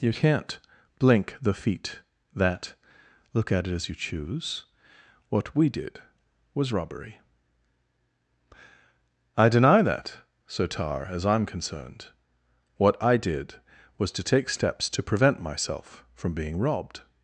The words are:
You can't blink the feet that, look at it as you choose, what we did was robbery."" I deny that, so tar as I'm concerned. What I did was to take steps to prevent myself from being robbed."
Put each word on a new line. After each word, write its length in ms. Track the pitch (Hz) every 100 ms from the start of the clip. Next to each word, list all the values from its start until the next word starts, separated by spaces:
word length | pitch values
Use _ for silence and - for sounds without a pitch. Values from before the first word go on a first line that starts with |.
You 100 | 120
can't 440 | - 156 139 - - _ _ _ _
blink 380 | 131 113 - -
the 140 | 107
feet 480 | - - 87 - - _ _ _
that, 400 | - 92 90 - - _ _ _ _ _
look 160 | 117 104
at 160 | 92 90
it 60 |
as 140 | 87 -
you 60 |
choose, 720 | - - 82 76 147 - - - _ _ - _ _ _
what 260 | 107 -
we 140 | 147 160
did 320 | - 67 - _ _ _ _ _
was 180 | 143 135
robbery."" 480 | 104 82 65 110 - _ _ _ _ _ _ _ _ _ _ _ _ _ - - _ _ _ _ _ _ -
I 140 | 113
deny 320 | 117 131 202
that, 380 | 147 64 - - _ _ _
so 180 | - 90
tar 380 | - 78 69
as 220 | 71 90 98
I'm 200 | 110 104
concerned. 600 | 92 - 76 64 - - _ _ _ _ _ _ _
What 180 | 101 -
I 140 | 117 123
did 380 | 95 73 - - _ - _ _
was 120 | 95
to 120 | -
take 240 | - 135 -
steps 400 | - 92 - -
to 140 | -
prevent 380 | - 101 135 -
myself 640 | 78 71 - 73 - - _
from 200 | _ 87
being 240 | 80 78 85
robbed." 440 | 127 113 78 - _ _